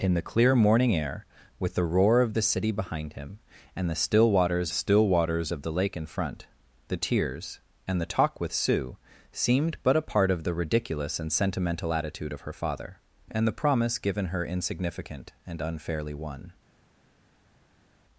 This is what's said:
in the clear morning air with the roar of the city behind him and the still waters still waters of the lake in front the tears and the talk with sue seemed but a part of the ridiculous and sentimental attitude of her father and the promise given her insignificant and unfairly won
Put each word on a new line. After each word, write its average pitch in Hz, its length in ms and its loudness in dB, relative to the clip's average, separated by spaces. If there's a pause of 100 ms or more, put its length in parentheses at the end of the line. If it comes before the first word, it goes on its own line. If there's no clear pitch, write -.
in 90 140 4
the 85 120 -2
clear 123 280 4
morning 113 400 4
air 76 320 -4 (320)
with 92 160 -2
the 90 80 2
roar 95 380 4
of 117 120 0
the 110 80 0
city 107 300 0
behind 80 420 -6
him 71 240 -10 (380)
and 90 120 -2
the 82 60 0
still 110 380 4
waters 87 420 2
still 104 400 2
waters 82 440 2
of 76 80 -4
the 80 120 -4
lake 92 220 0
in 80 120 -6
front - 400 -4 (420)
the 92 80 -2
tears 82 640 -2 (260)
and 92 140 0
the 85 60 0
talk - 340 0
with 85 100 -2
sue 73 460 -2 (340)
seemed 147 520 0
but 139 160 2
a 156 40 0
part 98 280 2
of 85 140 0
the 87 100 0
ridiculous 80 680 -2
and 80 100 -4
sentimental 90 640 0
attitude 76 400 -4
of 73 100 -10
her 76 120 -8
father - 480 -6 (280)
and 110 160 0
the 110 140 -2
promise 120 380 2
given 98 300 0
her 85 180 -2
insignificant 85 880 -4 (120)
and 82 140 -8
unfairly 78 540 -4
won 73 400 -10 (1600)